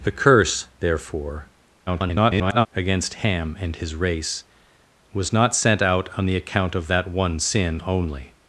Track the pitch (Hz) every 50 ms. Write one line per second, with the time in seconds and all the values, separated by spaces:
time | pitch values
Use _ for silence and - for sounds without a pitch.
0 | - 104 - - - 143 131 110 92 - - - - - _ _ 92 85 82 78
1 | - - - 78 73 71 73 76 73 - _ _ _ _ _ _ _ 92 90 85
2 | 92 90 85 101 107 117 92 101 92 95 101 117 117 _ - 98 90 95 95 92
3 | 87 - - - - 110 92 85 82 78 78 98 95 85 80 - 85 80 78 78
4 | 90 90 85 82 82 - - - - _ _ _ _ _ _ _ _ _ _ _
5 | _ _ - 98 92 - - 110 117 120 - - - 117 107 92 98 92 92 92
6 | 92 - - - 95 92 92 90 - - - 104 95 87 90 92 80 78 92 90
7 | 90 95 90 95 95 87 82 78 - - - 110 92 85 82 80 - 92 92 92
8 | 87 80 71 69 67 - - _ _